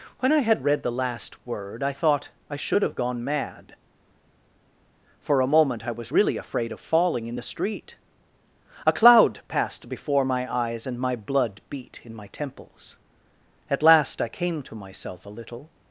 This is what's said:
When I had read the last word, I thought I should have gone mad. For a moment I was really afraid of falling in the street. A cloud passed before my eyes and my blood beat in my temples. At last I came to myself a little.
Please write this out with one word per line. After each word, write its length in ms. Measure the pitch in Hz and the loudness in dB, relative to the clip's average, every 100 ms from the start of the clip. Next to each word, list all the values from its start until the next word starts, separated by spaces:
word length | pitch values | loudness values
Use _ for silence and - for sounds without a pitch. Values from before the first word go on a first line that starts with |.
| - - | -20 -2
When 120 | 262 | 2
I 80 | 302 | 2
had 240 | 220 180 | 2 2
read 180 | 135 147 | 2 0
the 100 | 131 | 0
last 540 | 120 127 123 - - | -2 -4 -4 -10 -12
word, 380 | 123 110 98 117 | -8 -6 -6 -4
I 100 | 139 | -4
thought 360 | 139 160 143 - _ _ | 0 2 2 -4 _ _
I 60 | |
should 260 | 143 - 196 | -6 0 0
have 140 | 185 | 0
gone 280 | - 123 123 | -2 -2 -2
mad. 520 | 123 147 104 - - - _ _ _ _ _ _ _ _ _ _ _ _ _ _ | -2 -4 -4 -10 -20 -20 _ _ _ _ _ _ _ _ _ _ _ _ _ _
For 220 | - 139 | 0 2
a 60 | 131 | 4
moment 400 | 156 147 117 117 | 4 4 0 -4
I 60 | |
was 200 | 117 113 | -6 0
really 260 | 175 202 110 | 2 2 -2
afraid 360 | - 131 117 | -4 -4 -2
of 80 | 107 | -6
falling 460 | - 160 180 127 113 | 0 2 2 0 -4
in 100 | |
the 80 | 120 | -4
street. 560 | - - 196 214 - - _ _ _ _ _ _ _ - | -4 -2 -4 -4 -12 -18 _ _ _ _ _ _ _ 0
A 80 | - | 0
cloud 480 | - 233 233 147 107 _ | 6 8 8 6 0 _
passed 420 | 156 110 - 120 | -2 -2 -4 -6
before 360 | 123 - 143 | -8 0 0
my 260 | 131 127 127 | 2 -2 -2
eyes 360 | 123 117 117 131 | -2 -2 -2 -4
and 120 | 120 | -2
my 160 | 127 | -4
blood 460 | 123 104 135 117 95 _ | -4 -2 0 0 -4 _
beat 320 | 143 123 - | -10 -10 -14
in 120 | 123 | -12
my 120 | 110 101 | -12 -12
temples. 680 | - 143 - 90 - - - _ _ _ _ _ _ _ | -6 -6 -8 -18 -14 -14 -14 _ _ _ _ _ _ _
At 140 | 139 | 2
last 380 | 156 160 143 - | 6 6 4 0
I 80 | 117 | -4
came 340 | - 175 160 | -4 -4 -4
to 120 | - | -8
myself 500 | 110 98 95 110 90 | -12 -8 -8 -8 -8
a 60 | 104 | -12
little. 400 | 107 113 120 151 _ _ | -12 -10 -12 -14 _ _